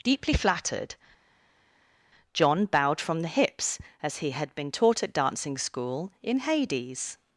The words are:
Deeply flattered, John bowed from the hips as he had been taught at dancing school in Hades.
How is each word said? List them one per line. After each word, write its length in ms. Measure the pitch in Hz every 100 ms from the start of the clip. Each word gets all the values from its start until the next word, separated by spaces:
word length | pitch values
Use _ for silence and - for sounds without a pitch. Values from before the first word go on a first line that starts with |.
Deeply 300 | 247 269 -
flattered, 600 | 294 220 175 - 113 - - _ _ _ _ _ _ _ _ _ _ _ _ _
John 340 | - 151 160 208
bowed 340 | 147 143 151
from 200 | - 165
the 80 | 165
hips 500 | 262 269 - - - - _
as 160 | 151 -
he 120 | 151
had 240 | 139 147
been 180 | - 143
taught 300 | - 226 226
at 100 | 202
dancing 460 | - 135 - 147 135
school 540 | - - 123 131 185 _
in 180 | - 254
Hades. 800 | 269 311 269 131 123 131 - - _